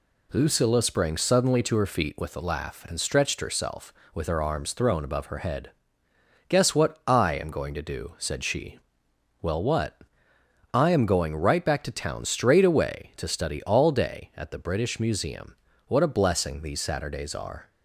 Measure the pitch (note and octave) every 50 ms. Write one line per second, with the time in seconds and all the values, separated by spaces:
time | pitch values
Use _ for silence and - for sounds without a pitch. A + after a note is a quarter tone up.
0 | _ _ _ _ _ _ - G2 C#3+ D#3 - - C3+ A2 A#2 A#2+ A2 - - -
1 | F2 E2 F#2 F2+ - - B2 B2 B2 C3 B2+ A#2+ A#2 - A#2 A2 G2+ F#2+ - -
2 | D#2 D2 - - E2+ E2 - - D#2+ F2 E2 D2 - - - - - - F2 E2+
3 | - - - C#3+ C#3+ - - - - - - - - - - - - - _ _
4 | - - _ E2+ D#2 - E2+ D#2+ D2+ D2+ D2+ D2 C#2+ - - - A#2+ B2 F#2+ D#2+
5 | D2 C2+ D2 C#2+ D2 - D2+ C#2+ - F2+ C#2+ C2+ - - _ _ _ _ _ _
6 | _ _ _ _ _ _ _ _ _ _ - F#3 F#3+ - - D3 D#3 D#3+ - _
7 | _ - B2+ B2 G2+ E2+ D2 C#2 - D#2 D2 - C#2 C#2+ C#2+ E2 D#2+ - C#2+ B1
8 | - - - _ - - - - - - - C2+ - - - - _ _ _ _
9 | _ _ _ _ _ _ _ _ - E2 D#2 E2 F#2 B2+ D#3 A#2 D2+ - _ _
10 | - _ _ _ _ _ _ _ _ _ _ _ _ _ - B2 D3 F3 F3+ D3+
11 | A2+ F#2+ G2 F2+ E2+ D#2 D#2 D#2 E2 G#2 D3 F3 - E3 D3 C#3+ - - - -
12 | - E2+ B1 A#1 A#1+ - - - - A#2 C#3+ F#3 G3 F3+ E3 B2 D#2 - - -
13 | - - _ - - E2 - - F2 D#2 D2+ D2 - G2 G2+ B2 D3 E3 C#3+ A#2
14 | E2+ - - - - - _ - - - - - - E2+ F2+ G#2 A#2+ A#2+ - -
15 | A2 A#2 A2 F2+ - D#2 A#1 G1+ - - - _ _ _ _ _ _ _ - C#3
16 | F3 D#3 B2 G2+ G2 F2+ F2 - - D2 C#2 C#2+ D#2+ D2+ C#2+ - - - D#2 C2+
17 | C#2+ D2 C#2+ C#2 D2 D2+ - - G1+ G1+ - F2+ - _ _ _